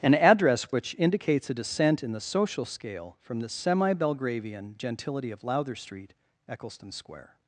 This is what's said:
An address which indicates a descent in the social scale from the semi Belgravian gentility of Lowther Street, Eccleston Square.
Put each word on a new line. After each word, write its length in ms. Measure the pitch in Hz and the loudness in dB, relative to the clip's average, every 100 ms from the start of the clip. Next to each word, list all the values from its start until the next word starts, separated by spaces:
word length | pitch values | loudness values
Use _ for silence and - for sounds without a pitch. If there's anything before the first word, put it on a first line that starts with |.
An 120 | 135 | 6
address 580 | 151 165 214 165 120 - | 8 8 8 6 4 0
which 240 | 123 - - | -4 -4 0
indicates 520 | 170 202 - 143 - | 2 2 2 0 0
a 40 | |
descent 520 | 120 113 - 156 151 | -6 -6 2 2 2
in 80 | 120 | -2
the 80 | 110 | -6
social 420 | - 190 208 - | -4 -2 -2 -4
scale 540 | 117 - 117 95 87 - | -8 -10 -10 -10 -12 -16
from 200 | - 117 | -8 -8
the 80 | 113 | -6
semi 440 | - 180 185 190 | -4 0 2 2
Belgravian 840 | 185 156 139 127 117 107 104 101 104 | 0 0 -2 -4 -4 -6 -10 -12 -10
gentility 520 | 127 113 - 139 127 | -8 -6 -6 -6 -6
of 140 | 104 | -8
Lowther 320 | 117 135 135 | -4 -2 -4
Street, 380 | 110 - 98 98 _ _ _ - | -10 -12 -14 -16 _ _ _ -16
Eccleston 460 | 120 113 - 101 | -12 -12 -14 -16
Square. 420 | - - 73 62 _ | -16 -16 -20 -20 _